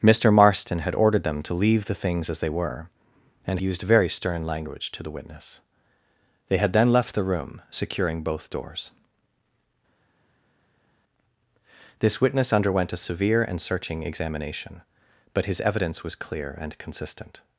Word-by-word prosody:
Mister 110 Hz, +1 st, +8 dB
Marston 105 Hz, -3 st, +6 dB
had 80 Hz, -, -3 dB
ordered 110 Hz, -1 st, +4 dB
them 75 Hz, -2 st, -3 dB
to -, -, -4 dB
leave 105 Hz, +4 st, +3 dB
the 100 Hz, -, -3 dB
things 85 Hz, -4 st, -2 dB
as 80 Hz, 0 st, -3 dB
they 80 Hz, -, -1 dB
were, 85 Hz, +1 st, -5 dB, 0.6 s
and 95 Hz, 0 st, -2 dB
used 95 Hz, -2 st, -2 dB
very 115 Hz, +4 st, +5 dB
stern 85 Hz, -3 st, -1 dB
language 80 Hz, -1 st, -6 dB
to -, -, -9 dB
the -, -, -9 dB
witness. -, -, -11 dB, 0.9 s
They -, -, +2 dB
had 105 Hz, -3 st, +1 dB
then 115 Hz, +3 st, +6 dB
left 125 Hz, -2 st, +2 dB
the 105 Hz, -, +1 dB
room, 95 Hz, -3 st, -4 dB
securing 80 Hz, -4 st, -2 dB
both 80 Hz, -1 st, -5 dB
doors. -, -, -7 dB, 3.1 s
This 110 Hz, +1 st, +3 dB
witness 130 Hz, -2 st, +4 dB
underwent 95 Hz, -4 st, +2 dB
a -, -, -3 dB
severe 100 Hz, +6 st, +2 dB
and 90 Hz, -7 st, -3 dB
searching 80 Hz, 0 st, -2 dB
examination, 75 Hz, -1 st, -7 dB, 0.5 s
but 100 Hz, -1 st, 0 dB
his 95 Hz, -4 st, -1 dB
evidence 100 Hz, -6 st, -1 dB
was -, -, -3 dB
clear 70 Hz, -2 st, -8 dB
and 80 Hz, -1 st, -9 dB
consistent. -, -, -8 dB
95 Hz, 150 wpm, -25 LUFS, 80-105 Hz, 3.1 s, Mister